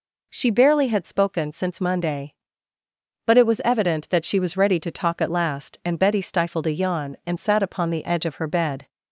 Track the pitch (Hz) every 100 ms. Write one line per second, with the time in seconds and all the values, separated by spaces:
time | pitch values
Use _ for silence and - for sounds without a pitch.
0 | _ _ _ - 247 214 269 302 262 220
1 | - - 196 - 151 - 185 - 180 185
2 | 170 143 143 _ _ _ _ _ _ _
3 | _ _ - 233 226 220 - 233 180 156
4 | - 170 - 196 180 185 196 175 170 -
5 | 170 170 151 175 165 143 - - 175 170
6 | 190 208 - 185 170 165 156 151 185 170
7 | 143 143 - 175 - 208 202 - 165 165
8 | - 175 165 - 160 170 160 135 - _
9 | _